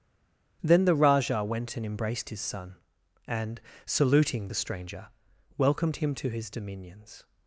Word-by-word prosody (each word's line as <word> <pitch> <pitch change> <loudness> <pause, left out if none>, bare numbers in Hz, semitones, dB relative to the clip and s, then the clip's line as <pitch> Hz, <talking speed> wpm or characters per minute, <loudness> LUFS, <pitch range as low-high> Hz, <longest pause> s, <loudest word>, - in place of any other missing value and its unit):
Then 170 +3 +6
the 175 -2 +5
Raja 140 -7 +4
went 115 +2 -4
and 110 -2 -4
embraced 110 +2 -4
his 110 -2 -8
son, 95 -3 -6 0.5
and 110 0 -5 0.2
saluting 140 -7 +3
the - - -7
stranger 90 -1 -5 0.5
welcomed 145 +3 +1
him 150 -3 -1
to 130 - -3
his 115 -1 -6
dominions. 100 -1 -11
115 Hz, 135 wpm, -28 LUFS, 105-140 Hz, 0.5 s, Then